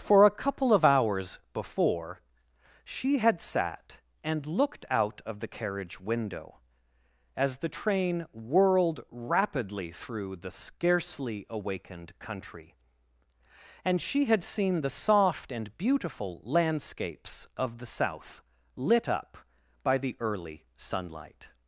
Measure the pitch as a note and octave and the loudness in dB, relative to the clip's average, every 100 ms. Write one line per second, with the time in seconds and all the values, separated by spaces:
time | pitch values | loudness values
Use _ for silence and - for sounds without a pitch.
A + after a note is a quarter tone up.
0 | - G3+ G3+ - C#4 - C4 G#3 D3 C#3 | 8 8 8 6 -4 0 4 6 8 6
1 | A2+ G2 F#2 - _ A2+ - - E3 E2+ | 4 0 -4 -10 _ -8 -6 0 2 2
2 | E2 F2+ _ _ _ _ _ - - - | -4 -12 _ _ _ _ _ -20 -14 -6
3 | C4+ C#4 A3 F#3 - - F2 - - - | -2 4 4 2 -2 -2 -2 -4 -16 -20
4 | _ _ D3+ D#3 C#3+ F3+ C#4+ - - B2+ | _ _ -4 -2 -2 0 0 -2 -2 2
5 | G#2+ - - G#2 A2 - G#2+ G2 F2+ - | 2 -2 -10 -8 -8 -4 -4 -4 -6 -8
6 | F#2+ A#2 G#2+ E2+ D#2 - _ _ _ _ | -2 -2 -2 -6 -10 -20 _ _ _ _
7 | _ _ _ - C3+ B2+ E3 - A3 G3 | _ _ _ -2 -2 -2 -6 -2 0 0
8 | F3+ F3 E3 A2+ A2 E3 G3 F#3 E3+ D3+ | 0 -2 -6 -12 0 4 6 4 2 -2
9 | - A#2+ A#2+ E3+ G#3 C#3 G2+ G2+ E2+ E2 | -12 -12 0 0 2 -2 -4 -4 -6 -10
10 | - A2+ G2 F#2 F#2 - - - E3+ F3 | -8 -6 -6 -6 -10 -10 -16 -2 2 2
11 | - - B2+ G#2 - A2 G2 F#2+ - F2+ | 0 -6 -6 -6 -6 -6 -4 -4 -6 -12
12 | E2+ - - G2+ - F2 E2 _ _ _ | -12 -14 -10 -10 -10 -16 -18 _ _ _
13 | _ _ _ _ _ - - - F#3 F3+ | _ _ _ _ _ -20 -20 -6 0 0
14 | - C#4 B3 A3 - - F#3+ F3 C#3 - | 0 0 2 2 2 0 2 2 -2 -2
15 | - G#3 F#3+ D3+ - A#2+ G#2 - G#3+ C#4 | 4 6 6 2 -8 -6 -6 -4 0 0
16 | - - G2 E2+ G#2+ D#3+ D#3+ D#3 - - | -2 -6 -6 -6 0 2 2 0 -6 -6
17 | F#2 D2 - - - - B2 A#2 A#2+ - | -6 -6 -14 -16 -12 -4 -4 -4 -12 -2
18 | A2 D#2 - - _ _ _ - C3+ A#3 | -2 -2 -14 -20 _ _ _ -6 2 2
19 | F3+ G2 - - _ _ _ _ C3+ C3 | 2 -2 -4 -20 _ _ _ _ 0 0
20 | B2+ - A#2 G2+ E2+ D#2 _ - - G2 | 0 -4 -4 -4 -6 -12 _ -14 -6 -6
21 | F2+ D#2 D2+ - - _ | -6 -12 -16 -20 -20 _